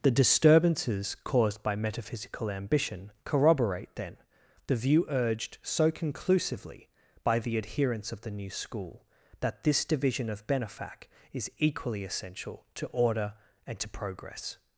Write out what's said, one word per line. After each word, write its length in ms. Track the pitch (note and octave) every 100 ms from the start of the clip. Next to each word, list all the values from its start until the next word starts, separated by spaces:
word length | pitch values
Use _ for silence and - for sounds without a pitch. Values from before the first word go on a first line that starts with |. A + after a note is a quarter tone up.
The 80 | C#3
disturbances 1000 | B2 B2+ - D#3 D#3+ F3 E3 - G2+ G2
caused 480 | - - B2+ G#2+ G2+
by 140 | G#2+
metaphysical 760 | G#2 G#2+ G#2+ - A2 - - G#2+
ambition 600 | G2 G2+ D3 - F#2 G2+ _
corroborate, 720 | - C#3+ D3 D3+ A2 F2+ -
then, 220 | - F2+ - _ _ _ _
the 100 | -
view 300 | A#2+ B2+ D3+ -
urged 500 | C#3 A#2+ A2+ - -
so 300 | - - D#3+
conclusively 960 | D#3+ D#3 C#3+ - F#3 - A#2 E2+ - - _ _ _
by 160 | - A#2
the 160 | A2+ A2+
adherents 560 | G#2 - C3+ A2+ -
of 80 | G#2+
the 100 | A2
new 200 | G#2 G2
school, 540 | - - A2+ F2+ - _ _ _ -
that 240 | A#2 -
this 200 | D3+ C#3+
division 440 | - D3 C3+ A#2+ A2+
of 180 | G#2+ -
benefac 600 | C3+ A2 - F2+ - - _ _
is 180 | C3 - _
equally 460 | D#3 D3+ B2 G#2+
essential 600 | F#2+ - F#2 F2+ - F#2+ _
to 120 | - -
Order 480 | B2+ A#2+ A2 G#2 G#2 _ _ -
and 140 | G#2
to 80 | -
Progress. 680 | - G2+ F#2 E2 - - - _